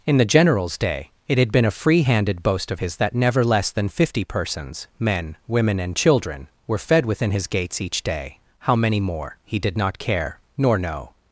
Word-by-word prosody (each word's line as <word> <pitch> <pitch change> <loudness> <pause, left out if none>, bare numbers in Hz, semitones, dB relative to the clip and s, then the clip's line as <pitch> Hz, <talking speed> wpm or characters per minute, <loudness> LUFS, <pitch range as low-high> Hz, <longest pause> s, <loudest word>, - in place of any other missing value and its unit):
In 145 -3 +5
the 125 - +6
General's 110 - +4
day, - - -3 0.2
it 140 - +1
had 125 -4 +4
been 125 0 +5
a 110 - +2
free 160 - +3
handed 105 - +1
boast 95 +2 -1
of - - -5
his 90 -2 -5
that 105 +3 -1
never 125 +1 +3
less 110 -4 +2
than 105 -3 -2
fifty 140 - 0
persons, 75 -6 -6
men, 90 -8 -2
women 110 -4 +1
and 90 -1 -5
children, 70 -3 +2 0.2
were - - -1
fed 160 -5 +3
within 105 -1 -1
his 100 -3 -2
gates 95 0 -3
each 90 - -3
day; - - -6 0.2
how 125 - +2
many 110 -2 +2
more, 80 -8 -5
he - - -4
did - - -3
not 95 -3 -1
care, - - -3 0.2
nor 125 -6 +3
know. 80 -7 -7
105 Hz, 205 wpm, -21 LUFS, 90-120 Hz, 0.2 s, the